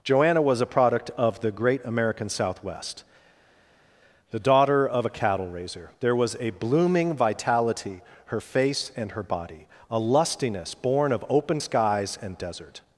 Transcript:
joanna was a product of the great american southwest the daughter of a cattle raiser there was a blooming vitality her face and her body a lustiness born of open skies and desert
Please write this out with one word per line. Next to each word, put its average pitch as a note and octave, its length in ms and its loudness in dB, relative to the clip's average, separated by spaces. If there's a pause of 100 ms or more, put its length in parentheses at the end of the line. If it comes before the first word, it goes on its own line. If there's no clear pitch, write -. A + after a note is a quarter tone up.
joanna D#3 380 4
was C3 200 2
a B2+ 40 2
product A#2+ 460 2
of A2+ 300 -2
the A2 100 -2
great B2 340 -2
american A2+ 420 -2
southwest - 760 -6 (1300)
the A2+ 80 -4
daughter C3+ 480 6
of A#2+ 180 0
a A2 40 0
cattle G2 400 0
raiser F2 500 -12
there A#2+ 160 2
was A#2+ 240 0
a A2+ 120 -4
blooming E3 640 0
vitality A#2 880 0 (260)
her A2 140 -4
face C#3 540 -2
and A2 160 -6
her G#2+ 120 -8
body E2+ 440 -8 (220)
a A2+ 100 -2
lustiness A2+ 760 0
born C#3 380 0
of G#2+ 180 -2
open D3 300 2
skies G#2 640 0
and F#2+ 160 -10
desert - 440 -12 (160)